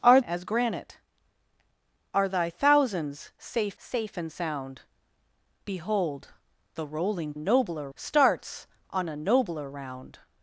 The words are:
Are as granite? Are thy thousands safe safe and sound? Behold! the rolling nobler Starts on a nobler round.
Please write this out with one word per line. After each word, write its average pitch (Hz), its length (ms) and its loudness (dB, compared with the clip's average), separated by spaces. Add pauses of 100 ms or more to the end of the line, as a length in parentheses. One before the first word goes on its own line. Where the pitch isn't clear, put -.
Are 247 180 10
as 180 220 -4
granite? 220 540 -2 (1160)
Are 196 140 2
thy 175 220 0
thousands 208 880 2
safe - 420 -4
safe - 400 -6
and 165 160 -6
sound? 139 500 -6 (840)
Behold! 175 640 -2 (460)
the 156 120 -6
rolling 160 480 -2
nobler 165 600 0
Starts - 680 0 (240)
on 180 180 -4
a 151 80 -6
nobler 165 540 0
round. 135 480 -12 (240)